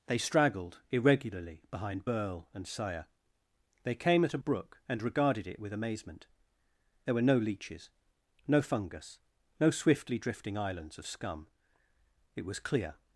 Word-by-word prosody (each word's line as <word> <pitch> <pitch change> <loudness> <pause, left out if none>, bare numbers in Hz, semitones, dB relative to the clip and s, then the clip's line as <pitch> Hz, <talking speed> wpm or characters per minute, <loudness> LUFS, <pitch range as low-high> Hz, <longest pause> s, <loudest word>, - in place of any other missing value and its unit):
They 120 - +1
straggled 110 - +3
irregularly 115 - +3
behind 100 -2 -6
Burl 100 -8 -3
and 95 -4 -10
Saya. 95 -6 -5 0.8
They 120 -1 -2
came 175 +3 +5
at 160 -2 +1
a 150 - -1
brook 140 0 -3
and 120 -3 -3
regarded 125 -5 +2
it 90 - -10
with 105 -1 -9
amazement. 110 0 -6 0.8
There 125 - +1
were 120 - +2
no 135 +1 +7
leeches. 110 -4 -4 0.6
No 145 0 +6
fungus. 105 - -5 0.4
No 160 +1 +7
swiftly 140 -7 +3
drifting 105 -3 -5
islands 90 -6 -6
of - - -12
scum. 80 0 -7 0.9
It - - -7
was - - -6
clear. - - -2
110 Hz, 145 wpm, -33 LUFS, 95-135 Hz, 0.9 s, no